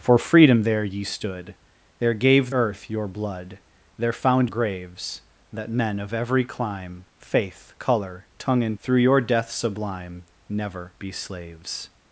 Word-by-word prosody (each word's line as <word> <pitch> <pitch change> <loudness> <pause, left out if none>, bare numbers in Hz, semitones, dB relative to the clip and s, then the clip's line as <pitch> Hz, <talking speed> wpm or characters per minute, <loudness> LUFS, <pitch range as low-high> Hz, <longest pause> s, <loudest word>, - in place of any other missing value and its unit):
For 125 -1 +6
Freedom 135 -5 +8
there 110 -1 +1
ye 100 0 -5
stood; 95 -1 -7 0.5
There 120 -1 +2
gave 130 +3 +5
earth 110 -6 -1
your 110 -1 -3
blood; 95 -1 -8 0.4
There 115 +1 -1
found 125 0 +2
graves; 95 -7 -5 0.3
That 110 +1 -8
men 110 -4 -1
of 100 +2 -8
every 120 +3 +1
clime, 95 -7 -8
Faith, - - -3
color, 95 -6 -2
tongue, 130 -2 +1
and 110 -2 -2
through 125 0 +2
your 130 +2 +6
death 115 -2 0
sublime, 95 -5 -6 0.2
Never 100 -4 -6
be 95 - -8
slaves. 85 -4 -9
105 Hz, 145 wpm, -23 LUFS, 95-120 Hz, 0.5 s, Freedom